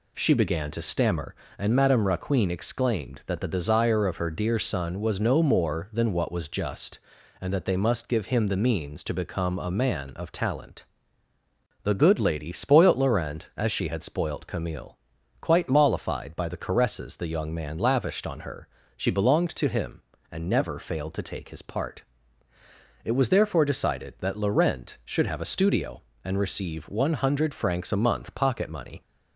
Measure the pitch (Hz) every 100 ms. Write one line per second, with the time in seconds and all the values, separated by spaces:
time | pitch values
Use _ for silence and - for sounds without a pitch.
0 | _ - - 123 92 85 78 85 - -
1 | 117 82 - - - - 104 123 139 123
2 | 101 90 - 139 95 85 - - 127 95
3 | 65 67 - 87 85 92 87 110 117 110
4 | 101 - 85 80 110 117 - 98 85 92
5 | 110 95 110 147 160 120 80 80 90 107
6 | 117 87 82 87 78 - 76 - - -
7 | _ - - _ 92 92 - 92 110 120
8 | - 113 101 123 104 95 120 101 73 76
9 | - 92 85 - 90 90 87 95 131 80
10 | 69 64 87 - 110 73 62 - - _
11 | _ _ _ _ _ _ _ _ 104 98
12 | 156 190 95 78 73 - - 147 185 131
13 | 135 101 76 80 - - 107 - 82 82
14 | - - 78 73 - 87 82 73 - _
15 | _ _ _ _ - 170 170 139 147 85
16 | - 67 57 78 85 85 - 98 123 -
17 | 60 - 85 80 78 82 76 80 120 131
18 | 87 - - 71 76 50 - _ _ -
19 | 120 95 110 156 175 - 139 113 64 -
20 | _ _ _ 80 85 120 82 73 - 82
21 | 76 90 - 73 - 69 - - 67 -
22 | _ _ _ _ _ _ - - - _
23 | - 127 120 190 214 170 143 135 85 67
24 | 69 - 95 104 104 113 170 65 62 -
25 | - - 113 78 82 - 98 101 69 62
26 | _ _ 92 98 98 - 92 80 - 104
27 | 147 143 135 143 156 - 101 87 - 101
28 | 117 69 - - 135 117 - 78 - -
29 | _ _ _